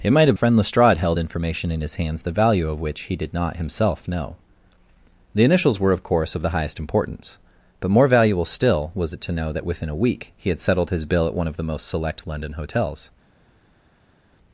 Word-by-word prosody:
"It - - +3
might 155 +1 +7
have 135 - +5
friend 120 -1 +3
Lestrade 110 +1 +5
held 85 -1 0
information 85 +1 -4
in 80 - -4
his 75 - -3
hands 80 -1 -3
the 90 - -4
value 105 -4 +2
of 75 -1 -5
which 75 -2 -6
he - - -6
did - - -7
not 85 0 -3
himself 80 -4 0
know. 90 -6 -6 1.0
The 110 - +5
initials 145 - +5
were, 95 -1 +2
of 95 0 0
course, 80 -3 -1
of - - -7
the 85 0 -2
highest 80 -4 -2
importance, 75 -2 -4 0.4
but 90 - -2
more 125 +7 +7
valuable 110 -9 +4
still 75 +1 +1
was 85 -4 -2
it - - -11
to 90 - -4
know 80 -2 -4
that 75 - -7
within 85 -2 -5
a 75 +6 -7
week 120 -2 -1
he - - -4
had - - -2
settled 90 -2 +1
his 85 -4 -2
bill 85 0 +1
at - - -5
one 85 -2 -2
of 75 - -10
the 80 - -5
most 80 -2 -2
select 80 +1 -4
London 75 0 -8
hotels." 75 -1 -4
85 Hz, 220 wpm, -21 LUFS, 80-100 Hz, 1.0 s, might